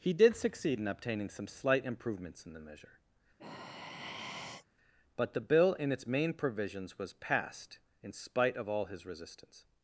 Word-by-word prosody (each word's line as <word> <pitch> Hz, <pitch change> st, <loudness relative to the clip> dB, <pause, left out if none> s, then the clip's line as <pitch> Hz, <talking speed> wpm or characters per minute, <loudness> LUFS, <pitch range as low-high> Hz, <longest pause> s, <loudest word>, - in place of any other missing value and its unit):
He 180 Hz, -, +1 dB
did 225 Hz, +6 st, +9 dB
succeed 215 Hz, -, -1 dB
in 105 Hz, -, -2 dB
obtaining 105 Hz, 0 st, -4 dB
some 100 Hz, -, -9 dB
slight 135 Hz, +5 st, +2 dB
improvements 105 Hz, -10 st, -7 dB
in 85 Hz, -, -14 dB
the 80 Hz, -, -14 dB
measure, 75 Hz, -1 st, -18 dB, 2.2 s
but -, -, -1 dB
the -, -, -2 dB
bill 170 Hz, +5 st, +6 dB
in 145 Hz, -5 st, -2 dB
its 130 Hz, -2 st, -3 dB
main 150 Hz, +7 st, +2 dB
provisions 105 Hz, -, -4 dB
was -, -, -7 dB
passed -, -, -2 dB, 0.2 s
in -, -, -12 dB
spite 125 Hz, 0 st, +1 dB
of 120 Hz, -3 st, -6 dB
all 105 Hz, -1 st, -1 dB
his 95 Hz, -3 st, -13 dB
resistance. -, -, -14 dB
120 Hz, 160 wpm, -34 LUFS, 100-145 Hz, 2.2 s, did